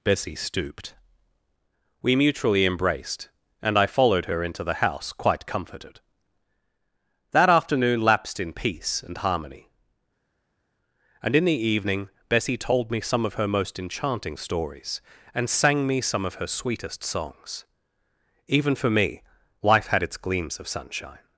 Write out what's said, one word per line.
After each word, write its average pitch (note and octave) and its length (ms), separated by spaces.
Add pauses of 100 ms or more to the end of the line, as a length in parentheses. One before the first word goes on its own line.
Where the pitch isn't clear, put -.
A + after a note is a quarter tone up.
Bessie F#2+ 320
stooped; - 600 (1080)
we B2+ 120
mutually C3 500
embraced, F2+ 680 (300)
and G#2+ 160
I G2+ 100
followed G#2+ 400
her E2+ 180
into E2+ 180
the E2 120
house D2+ 380
quite - 320
comforted. - 540 (1300)
That F3 180
afternoon B2+ 520
lapsed A2 360
in E2+ 140
peace - 520
and F2 120
harmony; D#2+ 540 (1500)
and A#2 140
in E3 80
the F3 80
evening G2+ 560 (220)
Bessie A#2+ 260
told B2 340
me A2+ 120
some A#2 240
of G2+ 80
her G#2+ 120
most G2+ 320
enchanting F#2 600
stories, D#2 640 (320)
and B2 160
sang C#3+ 360
me C3+ 140
some G2+ 240
of F#2 120
her F#2 100
sweetest - 580
songs. - 600 (840)
Even C#3+ 260
for B2+ 140
me G#2 320 (400)
life G#2 280
had F#2 140
its - 140
gleams F2+ 420
of D2+ 80
sunshine. C#2+ 520 (200)